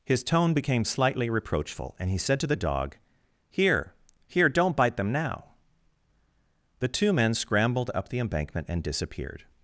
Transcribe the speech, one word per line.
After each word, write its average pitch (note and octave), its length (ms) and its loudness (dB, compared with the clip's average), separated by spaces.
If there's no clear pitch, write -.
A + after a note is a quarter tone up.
His B2+ 200 0
tone E3 300 2
became C#3 300 0
slightly B2+ 460 0
reproachful D#2 680 -4
and F#2 100 -2
he E2 80 0
said C3+ 240 0
to D#3+ 60 0
the C#3+ 80 2
dog, C#2+ 420 -2
"Here! F3 440 0
Here! F3 220 4
Don't E3+ 260 2
bite A#2+ 220 2
them G2+ 140 -2
now!" D3 340 -6
The B2+ 80 0
two G#3 240 2
men A2+ 220 4
scrambled A#2 640 0
up G2 140 -4
the B2 100 -4
embankment F2 500 -4
and E2+ 140 -2
disappeared. - 600 -6